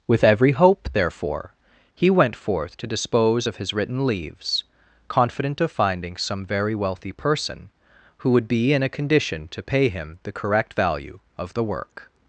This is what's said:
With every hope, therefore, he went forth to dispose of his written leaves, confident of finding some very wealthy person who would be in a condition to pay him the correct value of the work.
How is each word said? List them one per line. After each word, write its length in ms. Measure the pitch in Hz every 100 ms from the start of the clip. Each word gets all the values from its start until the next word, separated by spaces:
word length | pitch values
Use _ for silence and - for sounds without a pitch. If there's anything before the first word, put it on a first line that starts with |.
| -
With 160 | 117
every 280 | 117 107 131
hope, 380 | 131 185 196 -
therefore, 600 | 107 85 - 80 73 - _ _ _ _
he 180 | _ 175
went 240 | 185 127
forth 420 | - - 87 73 -
to 100 | 110
dispose 600 | 110 - 120 113 117
of 100 | 117
his 180 | - 101
written 320 | 104 101 123
leaves, 600 | 135 98 76 - - - - _ _ _ _
confident 540 | - 120 - 139 147
of 100 | 165
finding 460 | - 101 90 87 90
some 280 | - 98
very 300 | 95 101 104
wealthy 380 | 110 98 92 98
person 560 | - 143 151 - 67 95 _ _ _ _ _
who 140 | 131
would 160 | 123 113
be 260 | 117 120
in 100 | 143
a 60 | 131
condition 580 | - 143 151 - 80 78
to 140 | -
pay 260 | - 135 135
him 300 | 87 78 85
the 100 | -
correct 400 | - 101 104 -
value 460 | - 90 76 71 73 _ -
of 160 | 92
the 100 | 117
work. 480 | 113 90 - - - _